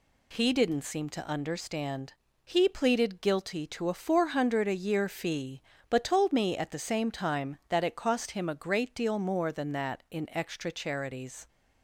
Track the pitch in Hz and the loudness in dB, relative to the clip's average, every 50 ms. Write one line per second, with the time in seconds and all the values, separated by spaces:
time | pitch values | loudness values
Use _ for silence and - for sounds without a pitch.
0 | _ _ _ _ _ _ - - 233 247 254 269 233 175 156 143 139 - - 156 | _ _ _ _ _ _ -2 2 2 4 6 4 4 4 2 -2 -4 -4 -6 -4
1 | 151 147 - 165 - - 151 147 143 156 170 175 - - - 151 143 139 139 135 | -6 -4 -6 -8 -4 -4 -4 -2 -2 -2 -4 -6 -6 -6 -6 -4 -4 -4 -4 -6
2 | 135 - - _ _ _ _ _ _ - - 349 370 392 - - 285 254 247 233 | -8 -10 -16 _ _ _ _ _ _ 0 2 4 4 4 2 2 4 4 6 4
3 | 233 214 190 - - 202 196 190 190 - - 160 151 - - - 170 175 180 - | 4 0 0 0 2 2 2 2 0 -4 -6 -6 -6 -6 -6 -2 -2 -2 -2 -2
4 | - - 320 339 349 311 277 269 254 247 220 220 214 202 196 180 180 202 208 196 | 0 4 4 4 4 4 2 2 2 4 4 2 2 2 0 0 0 2 2 2
5 | 202 196 - - - 175 160 143 135 131 135 135 _ _ - _ _ _ - - | 2 0 -4 -4 -2 -2 -2 -2 -4 -6 -10 -14 _ _ -20 _ _ _ 2 2
6 | 233 - 349 381 403 381 285 247 208 185 - - 160 - - 151 - - 226 220 | 2 4 4 4 4 4 4 2 2 2 0 0 -4 -4 -4 -8 -4 -2 -2 0
7 | 226 226 - - 190 165 147 143 139 139 147 - _ _ 175 170 170 165 - - | 0 -2 -4 -2 -2 0 0 0 -2 -4 -8 -12 _ _ 0 2 2 0 -2 -2
8 | - 226 233 233 - - - 208 180 165 151 147 - 165 196 214 247 240 _ - | 0 0 0 0 -4 -6 -4 -4 -2 -4 -4 -6 -2 -2 0 0 0 -2 _ -2
9 | 233 220 214 208 190 185 190 185 165 160 156 - 147 147 143 139 139 135 127 - | -2 0 0 0 0 0 0 0 0 -2 -2 -4 -4 -4 -2 -2 -2 -4 -4 -8
10 | - _ - 160 156 - - 160 160 - - - - 175 - - - 160 143 139 | -10 _ -6 -6 -6 -4 -4 -6 -4 -4 -10 -8 -8 -8 -6 -6 -6 -4 -4 -4
11 | 139 135 131 127 131 127 - - - _ _ _ _ _ _ _ | -4 -6 -8 -8 -10 -12 -14 -16 -18 _ _ _ _ _ _ _